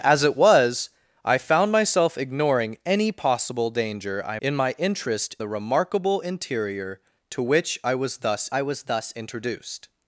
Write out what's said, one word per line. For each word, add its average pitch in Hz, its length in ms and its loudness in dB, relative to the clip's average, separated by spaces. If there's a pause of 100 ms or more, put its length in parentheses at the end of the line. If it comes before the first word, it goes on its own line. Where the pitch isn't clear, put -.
As 143 200 6
it 147 120 2
was, 135 540 6 (340)
I 127 140 2
found 175 340 2
myself 202 460 2
ignoring 131 680 0
any 208 260 0
possible 123 580 -2
danger 104 560 -4
I 110 160 -6
in 143 140 -2
my 131 240 0
interest 165 600 -2
the 110 80 -6
remarkable 165 760 0
interior 104 800 -4 (300)
to - 100 -4
which 143 420 0
I 127 120 0
was 131 240 -4
thus 107 320 -2
I 135 120 -2
was 139 220 -6
thus 113 300 -4
introduced. 110 720 -8 (200)